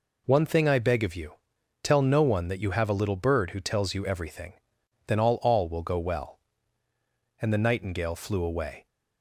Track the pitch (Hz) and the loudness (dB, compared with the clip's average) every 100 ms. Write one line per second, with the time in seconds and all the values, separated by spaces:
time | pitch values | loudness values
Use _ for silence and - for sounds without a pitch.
0 | _ _ - 139 160 165 151 135 117 123 | _ _ 2 2 4 2 4 2 2 2
1 | 104 85 76 - _ _ _ _ - 147 | 0 -4 -12 -16 _ _ _ _ 2 2
2 | 135 143 147 95 87 95 101 95 107 98 | 4 4 4 2 -2 -4 -2 0 0 0
3 | 101 98 131 139 87 98 - 107 98 98 | 0 0 2 2 0 -6 -4 -2 -2 -4
4 | 98 90 82 - 85 - _ _ _ _ | -4 -4 -6 -10 -16 -16 _ _ _ _
5 | - 107 113 120 120 113 85 82 82 87 | -2 2 2 2 2 2 0 -4 -2 -2
6 | 87 82 65 - _ _ _ _ _ _ | -2 -4 -6 -18 _ _ _ _ _ _
7 | _ _ _ _ 110 107 113 120 98 87 | _ _ _ _ 0 2 2 0 -2 -4
8 | 82 85 - 101 85 85 76 - _ _ | -4 -6 -4 -2 0 -2 -6 -10 _ _
9 | _ _ | _ _